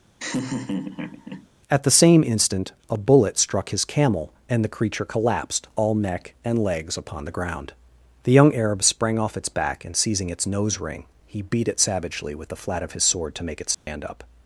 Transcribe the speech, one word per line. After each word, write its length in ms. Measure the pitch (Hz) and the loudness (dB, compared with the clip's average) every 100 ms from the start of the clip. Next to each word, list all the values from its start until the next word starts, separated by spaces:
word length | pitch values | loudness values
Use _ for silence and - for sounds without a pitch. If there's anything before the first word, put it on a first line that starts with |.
| _ _ - 127 - 120 - 98 - - 82 - - - - _ _ | _ _ -6 -6 -4 -6 -4 -4 -6 -8 -12 -12 -16 -16 -18 _ _
At 140 | 139 | 2
the 60 | 139 | 4
same 320 | - 170 170 | 6 8 8
instant 500 | 135 110 - 95 95 _ _ | 6 0 0 0 -4 _ _
a 80 | 110 | -2
bullet 400 | 101 139 95 - | 6 6 6 0
struck 320 | - - - | -2 -2 -4
his 160 | 101 - | -6 -2
camel, 480 | - 143 90 76 _ - | 2 2 2 -4 _ -2
and 120 | 120 | 0
the 120 | 107 | 0
creature 320 | - 110 - 101 | -2 -2 -2 -4
collapsed, 600 | 113 113 92 65 - - - | 0 0 0 -4 -8 -6 -2
all 180 | 107 | 0
neck 400 | 107 101 87 - _ | 2 0 -4 -8 _
and 180 | 117 117 | -4 0
legs, 360 | 101 82 80 90 | 0 -2 -6 -10
upon 260 | - 78 | -10 -10
the 60 | 73 | -8
ground. 420 | - 87 64 69 - _ _ _ _ | -6 -6 -6 -10 -18 _ _ _ _
The 80 | - | 4
young 220 | 131 147 | 8 8
Arab 280 | 120 107 101 | 4 -2 2
sprang 360 | - - 113 110 | 0 2 0 0
off 180 | 107 98 | -2 -4
its 120 | - | -6
back, 340 | 87 76 67 | -4 -4 -6
and, 140 | 87 87 | -8 -4
seizing 320 | 117 101 92 | -2 -2 -4
its 180 | 82 95 | -4 -4
nose 320 | 101 107 104 | -2 -2 -4
ring, 280 | 82 - - _ | -8 -10 -16 _
he 160 | _ 107 | _ -10
beat 280 | 95 117 113 | -4 -2 -2
it 120 | - | 0
savagely 540 | - 92 82 - 73 | 0 0 -4 -8 -10
with 160 | 73 80 | -10 -10
the 80 | 87 | -10
flat 260 | - 87 | -6 -6
of 100 | 80 | -6
his 120 | - | 0
sword 320 | - 90 78 - | 0 0 -6 -6
to 80 | |
make 160 | 85 76 | -10 -8
it 100 | - | -6
stand 340 | - - 73 | -6 -6 -10
up. 200 | - - - _ | -10 -14 -20 _